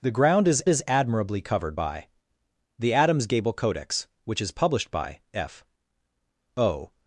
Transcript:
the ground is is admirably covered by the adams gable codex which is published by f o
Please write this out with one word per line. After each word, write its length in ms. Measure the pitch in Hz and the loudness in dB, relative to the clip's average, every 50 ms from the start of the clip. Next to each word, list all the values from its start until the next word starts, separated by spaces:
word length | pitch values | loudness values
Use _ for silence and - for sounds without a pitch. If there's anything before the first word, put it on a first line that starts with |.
| - | -4
the 80 | 127 | -2
ground 360 | 110 120 139 156 180 208 202 | 2 4 4 6 6 4 4
is 160 | 175 151 131 - 185 | 4 2 2 2 2
is 160 | 165 135 - | 0 0 0
admirably 540 | - 127 139 135 120 117 110 104 98 104 101 | 0 0 0 2 0 0 -2 -2 -2 -4 -6
covered 380 | - - 113 95 82 78 78 | -4 -2 -2 -2 -2 -4 -4
by 320 | 85 82 73 73 78 - _ _ _ _ _ _ _ _ _ _ _ _ _ _ - | -4 -6 -4 -6 -10 -14 _ _ _ _ _ _ _ _ _ _ _ _ _ _ -2
the 120 | 113 120 | -2 2
adams 360 | 113 139 156 170 160 147 117 | 4 4 4 4 4 2 0
gable 260 | 101 123 117 104 117 110 | 0 0 0 0 0 -2
codex 540 | - - 110 87 78 71 _ - - - _ _ _ _ | 0 -2 -2 -2 -2 -8 _ -8 -8 -8 _ _ _ _
which 180 | 113 110 - | -6 -6 -4
is 80 | 107 92 | -4 -6
published 400 | - - 165 170 147 113 - _ | -2 0 0 0 0 -2 -4 _
by 300 | - 82 71 69 71 _ _ _ | -6 -6 -6 -6 -10 _ _ _
f 320 | - 104 78 67 - - _ _ _ _ _ _ _ _ _ _ _ _ _ _ _ _ _ _ _ | -8 -8 -8 -8 -10 -20 _ _ _ _ _ _ _ _ _ _ _ _ _ _ _ _ _ _ _
o 320 | 131 117 98 80 69 78 - _ _ _ | 0 0 0 0 -2 -10 -14 _ _ _